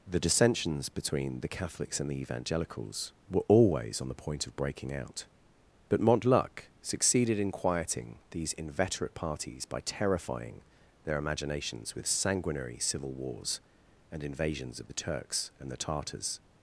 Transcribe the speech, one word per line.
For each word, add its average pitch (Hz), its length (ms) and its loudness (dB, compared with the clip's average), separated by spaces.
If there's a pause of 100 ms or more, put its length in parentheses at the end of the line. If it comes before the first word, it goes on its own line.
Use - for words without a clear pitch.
The 90 120 0
dissensions 80 680 4
between 67 520 -4
the 80 60 -6
catholics - 540 -4
and 73 100 -2
the 67 80 -4
evangelicals 65 920 -4 (160)
were 95 180 2
always 85 540 8
on 65 80 -4
the 64 120 -8
point 73 260 -4
of 64 80 -16
breaking 69 360 -4
out; 67 360 -8 (640)
but - 120 4
Montluc 117 720 4 (100)
succeeded 117 560 4
in 101 140 0
quieting 82 720 -2 (100)
these 82 220 -4
inveterate 80 600 -2
parties 71 520 -6
by - 160 -6
terrifying 62 840 -2 (400)
their 76 160 -2
imaginations 73 760 -4
with - 140 -6
sanguinary 76 720 -2
civil 67 340 -4
wars, 65 480 -6 (480)
and 78 140 -8
invasions 69 560 -4
of 55 100 -14
the - 60 -16
Turks - 680 -6
and 67 100 -10
the 62 80 -8
Tartars. - 640 -6 (240)